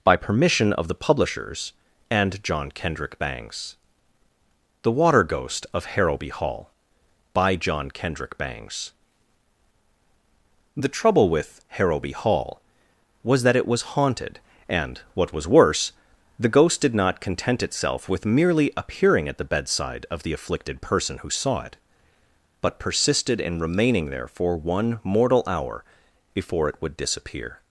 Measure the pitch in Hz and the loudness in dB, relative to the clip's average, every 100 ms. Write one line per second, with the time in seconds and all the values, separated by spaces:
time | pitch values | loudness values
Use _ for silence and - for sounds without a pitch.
0 | - 90 - 104 170 - 107 - 82 - | 6 4 2 2 2 4 2 0 -4 -4
1 | - 143 87 - 52 - - _ _ _ | 2 2 2 -2 -10 -10 -12 _ _ _
2 | _ 110 98 101 - 78 71 - 90 76 | _ 0 0 -2 -4 -4 -4 -6 -6 -4
3 | 71 - 71 64 55 - - - _ _ | -8 -6 -6 -6 -12 -14 -14 -16 _ _
4 | _ _ _ _ _ _ _ _ 117 117 | _ _ _ _ _ _ _ _ -2 2
5 | 165 135 78 73 64 - - 90 - - | 4 4 2 -2 -6 -10 -6 -6 -4 0
6 | 87 71 71 - 73 57 - _ _ _ | 0 0 -6 -6 -6 -6 -14 _ _ _
7 | _ _ _ 92 95 92 90 76 69 - | _ _ _ 0 2 0 -2 -4 -6 -8
8 | 87 78 65 - 71 57 53 - - _ | -8 -6 -10 -8 -8 -8 -12 -12 -12 _
9 | _ _ _ _ _ _ _ _ _ _ | _ _ _ _ _ _ _ _ _ _
10 | _ _ _ _ _ _ _ - 131 - | _ _ _ _ _ _ _ -4 -4 2
11 | 226 180 98 78 - - _ - 92 76 | 4 6 6 4 -2 -12 _ 0 2 2
12 | 69 - 113 85 58 - _ _ _ _ | -4 -2 0 0 -2 -12 _ _ _ _
13 | _ _ 110 131 123 123 95 120 - - | _ _ 0 4 6 4 2 -2 -2 0
14 | 139 120 - - _ _ - 87 67 62 | 0 0 -8 -12 _ _ -4 -2 -2 -10
15 | - - 85 78 78 147 90 78 - _ | -8 -2 -2 -2 4 6 6 2 -6 _
16 | _ _ _ - 113 139 170 - 143 110 | _ _ _ -4 4 6 6 4 0 2
17 | 92 - - 90 - 123 95 - 76 65 | 0 0 -6 -4 -2 -2 -2 -2 -2 -4
18 | - 92 104 123 180 160 147 - - - | -4 -2 2 2 4 2 0 -2 -10 0
19 | 196 139 73 - 80 78 71 - 67 60 | 2 4 0 -6 -2 -2 -2 -4 -4 -8
20 | - 82 82 76 - 82 - 69 - 95 | -10 -8 -6 -6 -4 -6 -6 -12 -2 0
21 | - 67 76 - 139 117 - - _ _ | 0 -8 -6 -4 -2 -2 -6 -18 _ _
22 | _ _ _ _ _ _ 90 - - - | _ _ _ _ _ _ -4 -2 -4 0
23 | - 143 - 110 - 85 82 90 123 110 | 0 0 0 -2 -2 -2 -2 2 2 2
24 | 73 67 62 - 90 85 78 90 117 113 | 0 -6 -10 -2 -2 0 -2 0 -2 -2
25 | 95 104 123 127 - 85 64 55 _ _ | 0 2 4 4 2 -4 -4 -8 _ _
26 | _ _ _ - - 87 76 - 78 71 | _ _ _ -6 -2 0 0 -2 -8 -6
27 | 65 - - 71 58 - _ | -6 -6 -8 -12 -12 -14 _